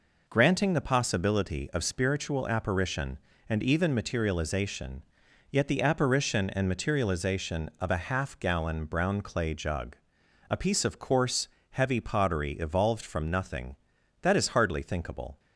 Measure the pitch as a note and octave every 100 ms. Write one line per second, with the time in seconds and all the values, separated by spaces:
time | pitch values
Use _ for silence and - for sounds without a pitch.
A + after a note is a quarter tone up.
0 | _ _ _ A2 C#3 F#3 G3 F3 - B2+
1 | A#2+ F#2+ F#2+ G#2 F#2+ D2+ C#2+ E2+ - -
2 | B2+ C#3+ - C#3 B2 A2+ A2 F#2+ F#2 -
3 | C2+ C2+ _ _ - A2 B2 D#3 F3 A#2+
4 | - B2 G#2+ F2 D#2 G2 G2+ - C2 C2
5 | - _ _ _ _ C#3 C#3+ C#3+ C3+ D#3+
6 | C#3+ C3+ - A2 F#2+ G2 F#2+ F2+ - D3
7 | G#2+ F2+ F#2 F#2+ - E2 D#2 _ F#2 F2+
8 | - C3 C#3 - F#2 E2+ D#2+ D#2+ D#2 E2
9 | F2+ G2+ F#2+ F2+ D#2+ D2 D#2+ D2 A#1+ -
10 | _ _ _ _ _ G#2+ F#3 G#3 G#2+ -
11 | - C3 B2+ - - _ _ - C3 A#2+
12 | - G#2+ F#2+ D#2+ D2 E2 D#2+ F#2 G#2+ A2+
13 | - F2 D#2+ F#2 - C#2+ B1+ C2+ _ _
14 | _ _ E3+ F#3+ - B2+ G#2 D2 - F2+
15 | D#2+ - B1 - _